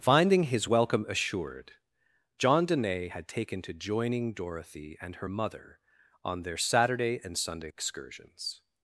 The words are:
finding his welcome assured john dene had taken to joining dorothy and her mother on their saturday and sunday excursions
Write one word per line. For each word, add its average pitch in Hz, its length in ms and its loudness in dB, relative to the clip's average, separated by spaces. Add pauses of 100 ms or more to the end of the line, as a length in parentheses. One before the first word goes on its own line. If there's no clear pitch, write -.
finding 175 440 6
his 123 220 0
welcome 117 440 4
assured 76 640 -4 (640)
john 151 280 4
dene 98 420 0
had 87 200 -10
taken 98 360 -6
to 92 100 -10
joining 113 640 -2
dorothy 82 680 -10
and 87 140 -10
her 95 140 -8
mother 101 520 -6 (460)
on 90 180 -4
their 87 140 -6
saturday 120 680 2
and 87 160 -8
sunday 82 300 -6
excursions - 920 -12 (220)